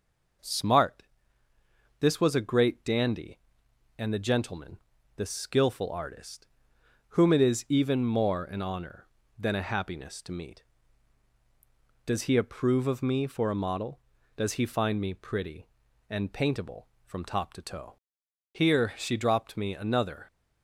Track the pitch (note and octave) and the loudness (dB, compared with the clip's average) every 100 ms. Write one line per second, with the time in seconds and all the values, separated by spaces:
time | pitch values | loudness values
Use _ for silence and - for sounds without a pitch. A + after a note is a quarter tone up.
0 | _ _ _ _ - - G2+ C3+ B2 - | _ _ _ _ -6 -4 4 4 4 -2
1 | _ _ _ _ _ _ _ _ _ _ | _ _ _ _ _ _ _ _ _ _
2 | D3 - E3 C#3 G#2+ A#2+ A#2+ - - A#2 | 0 4 2 2 2 4 4 2 -2 2
3 | B2 G2 - - _ _ _ _ _ - | 2 -2 -8 -18 _ _ _ _ _ -8
4 | A2 G#2+ G#2 B2 A#2 E2+ C#2 F#2 _ _ | -4 -2 2 0 0 -10 -14 -20 _ _
5 | _ - G2 - - C3+ C3 - F#2+ F2 | _ -8 -6 -6 0 2 2 0 -6 -6
6 | D2 - - - _ _ _ _ _ _ | -8 -12 -18 -20 _ _ _ _ _ _
7 | _ - E3+ D#3 C3 A#2 - C#3 C3+ C3 | _ 4 6 6 6 4 0 2 2 2
8 | B2 A2+ G#2+ F2+ F2 G2 F#2 F#2 E2 - | 2 2 2 0 -4 -6 -4 -6 -8 -14
9 | _ _ _ - G#2+ G2+ F#2 G#2 F#2 E2+ | _ _ _ -6 -2 -2 -2 -4 -4 -10
10 | C2 - - F2 D2 - _ _ _ _ | -12 -14 -10 -10 -10 -16 _ _ _ _
11 | _ _ _ _ _ _ _ _ _ _ | _ _ _ _ _ _ _ _ _ _
12 | - A#2 - B2+ G#2+ - B2 B2+ C3 B2+ | -4 -4 2 2 2 0 2 2 0 -2
13 | C3 C3 C3+ - A2 G2+ F#2+ F#2 A2+ D3 | -2 -2 -4 -2 -2 0 -2 -4 -6 -10
14 | _ _ _ - G#2+ - A#2 - A2 G#2+ | _ _ _ -4 -2 0 -2 0 0 0
15 | G2 F#2 - G#2 E2+ D#2+ - _ _ _ | -2 -6 -6 -4 -4 -12 -20 _ _ _
16 | _ G#2 G2 - C#3 B2+ D#2 A1+ - _ | _ -4 -4 -2 -2 -2 -6 -14 -20 _
17 | _ F#2+ E2+ G2+ E2+ - - E2 B1 - | _ -10 -4 -4 -4 -12 -12 -12 -14 -20
18 | _ _ _ _ _ - E3 D3 A#2 - | _ _ _ _ _ 0 2 4 2 -4
19 | - A#2 A#2 A2 - - G2+ F#2+ G#2 B2 | -4 0 2 2 0 -6 -4 -4 0 0
20 | F#2+ D#2 - _ _ _ | 0 -6 -18 _ _ _